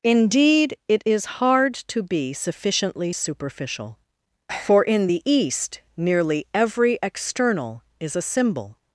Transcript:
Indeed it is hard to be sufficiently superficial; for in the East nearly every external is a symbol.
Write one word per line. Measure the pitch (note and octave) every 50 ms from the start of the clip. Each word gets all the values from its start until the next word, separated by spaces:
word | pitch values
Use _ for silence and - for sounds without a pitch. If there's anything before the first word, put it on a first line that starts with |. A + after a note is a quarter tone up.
| -
Indeed | A#3 A#3 A#3 A3+ G#3 G#3 C4+ D4 D4+ D#4 D#4 D4+ C4+ - _ _
it | - G#3+ A3 -
is | A3 G#3+ G#3+ -
hard | - - - B3 B3+ C4 C4 C4 C#4 A#3+ - -
to | - - A#3
be | F#3+ F3+ F#3 D#3 C3+ B2+
sufficiently | C#3+ - - F3 - - - G3+ F#3+ - G3+ F#3 - - F3 F3
superficial; | F3 - - - D3 _ C#3+ C#3 - - C#3+ B2 - - G#2+ G#2+ A2+ _ _ _ _ _ _ _ _ _ _ - - - -
for | - G3+ G3+ -
in | - A3 G#3 G3
the | F3+ F3 F3 _
East | C4+ C#4+ C#4 G3+ C3 - - - - - - _ _ _
nearly | - E3 F3+ F3+ F3 E3+ D#3 D3+ D3+ - _ -
every | G3+ A#3 A3+ - A#3+ A#3+ A#3+ A#3+ -
external | - G3+ - - - - - - B3 A#3+ G#3+ E3 B2+ A2+ A2+ A#2+ _ _ _ _
is | E3 D3+ -
a | F3+
symbol. | - - - B3+ B3 A#3 E3+ C3 G#2 G2+ G#2+ _ _ _